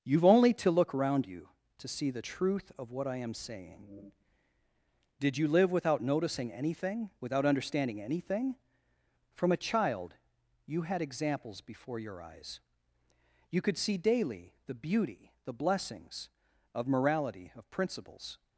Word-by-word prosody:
Youve 155 Hz, +6 st, +3 dB
only 240 Hz, +5 st, +10 dB
to 190 Hz, -, +3 dB
look 175 Hz, -2 st, +3 dB
around 135 Hz, -1 st, +1 dB
you 90 Hz, -2 st, -15 dB, 0.3 s
to -, -, -13 dB
see 145 Hz, -2 st, -2 dB
the 120 Hz, -3 st, -8 dB
truth 190 Hz, -, -2 dB
of 125 Hz, -3 st, -10 dB
what 135 Hz, +2 st, -4 dB
I 130 Hz, -1 st, -3 dB
am 120 Hz, -3 st, -6 dB
saying. 100 Hz, -1 st, -13 dB, 1.1 s
Did 140 Hz, -1 st, +1 dB
you 155 Hz, +1 st, +3 dB
live 180 Hz, +4 st, +6 dB
without 160 Hz, -4 st, +2 dB
noticing 140 Hz, -2 st, -1 dB
anything, 185 Hz, -, -4 dB
without 135 Hz, +3 st, -1 dB
understanding 135 Hz, -5 st, +1 dB
anything? 195 Hz, -, -3 dB, 0.8 s
From 180 Hz, 0 st, +1 dB
a 175 Hz, -, +4 dB
child 90 Hz, -, -1 dB, 0.5 s
you 165 Hz, +4 st, -3 dB
had 180 Hz, +1 st, -3 dB
examples 135 Hz, -8 st, -4 dB
before 115 Hz, +2 st, -11 dB
your 100 Hz, -6 st, -11 dB
eyes 80 Hz, -1 st, -13 dB, 0.9 s
you 180 Hz, -, +1 dB
could 205 Hz, -, 0 dB
see 210 Hz, -2 st, 0 dB
daily 165 Hz, -, 0 dB
the 135 Hz, -, -7 dB
beauty, 180 Hz, -, -2 dB
the 130 Hz, -, -7 dB
blessings 185 Hz, +9 st, -3 dB, 0.5 s
of 120 Hz, +2 st, -4 dB
morality, 130 Hz, -, +1 dB
of -, -, -20 dB
principles. 190 Hz, -1 st, -6 dB
145 Hz, 145 wpm, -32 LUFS, 120-180 Hz, 1.1 s, only